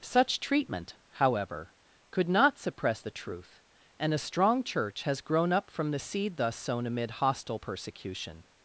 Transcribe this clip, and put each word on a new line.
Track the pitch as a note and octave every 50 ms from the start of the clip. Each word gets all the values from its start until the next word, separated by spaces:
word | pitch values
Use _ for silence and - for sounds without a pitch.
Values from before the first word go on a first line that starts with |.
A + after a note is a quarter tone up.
Such | - - - B3 C4 - - -
treatment, | - - C#4 D4 C#4 - A#2+ F2 F2 - - - _ _
however, | - - C#3+ C3 A#2+ G#2 G2 - E2+ D#2 E2 - _ _ _ _ _ _ _ _
could | - F#3+ F3 E3+
not | F3+ G3 B3 C#4+ - -
suppress | - F3+ - - - B2 A2 -
the | - G#2+
truth, | - - - G2+ F#2 F2 F2 - - - _ _ _ _ _ _ _ _
and | D#3 D#3
a | D#3 D3
strong | - - - E3+ F#3 G#3+ A#3+ C4
church | A#3+ - - D3+ A2 G#2 - -
has | - - C#3 -
grown | - - D#3+ D#3+ E3+ F3
up | F3+ G3 - -
from | - - D#3 D3+
the | D3 C#3
seed | - - - G3 G3+ G#3+ F3
thus | - B2 A#2 A2
sown | - - - B2 A#2+ A#2+
amid | A#2+ A#2+ A#2+ A#2 A2+
hostile | A2+ - C#3+ C3 B2+ - - - A2+
persecution. | G#2+ - - G2 - - G#2+ - - - G2 F#2 - - - D#2+ E2 - _ _ _